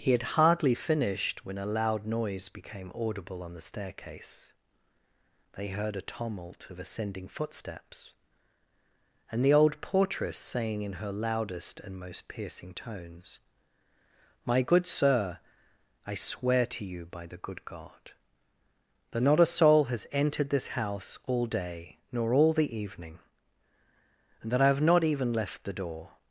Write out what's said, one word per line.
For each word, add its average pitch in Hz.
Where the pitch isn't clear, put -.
He 127
had -
hardly 160
finished 117
when 98
a 98
loud 110
noise 110
became 92
audible 98
on 87
the 85
staircase. -
They 104
heard 104
a 95
tumult 95
of 90
ascending 95
footsteps, -
and 120
the 139
old 151
portress 185
saying 107
in 101
her 98
loudest 107
and 95
most 90
piercing 92
tones: 87
"My 127
good 175
sir, 113
I 104
swear 127
to -
you 87
by 87
the 87
good 92
God, -
that 117
not 143
a 170
soul 156
has 123
entered 143
this 139
house 101
all 123
day, 87
nor 117
all 156
the 151
evening, 87
and 113
that 127
I 139
have 139
not 165
even 139
left 110
the 98
door." 87